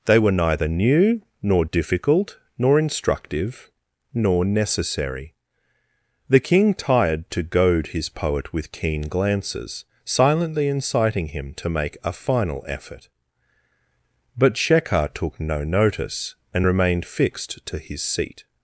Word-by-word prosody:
They 110 - +7
were 105 -2 +4
neither 80 -4 +1
new, 145 - +3 0.2
nor 95 -5 +2
difficult, 90 - 0 0.2
nor 135 +4 +5
instructive, 155 -1 -3 0.4
nor 95 -6 +2
necessary. 80 -9 -2 0.9
The 135 0 +7
king 195 +3 +4
tired 85 - +1
to 85 - -2
goad 85 -1 +2
his - - -4
poet 70 -2 -4
with - - -5
keen 75 -2 -4
glances, 95 +6 -3 0.2
silently 150 +2 +2
inciting 115 - 0
him 70 -2 -9
to 85 - -5
make 75 -3 -3
a - - -3
final 110 - -2
effort. - - -10 1.3
But 135 0 +4
Shekhar 160 - +3
took - - -6
no 80 -2 -3
notice, 100 +7 0 0.2
and 90 +1 +2
remained 90 -1 +2
fixed - - -3
to - - -7
his - - -9
seat. - - -3
95 Hz, 125 wpm, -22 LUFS, 80-130 Hz, 1.3 s, They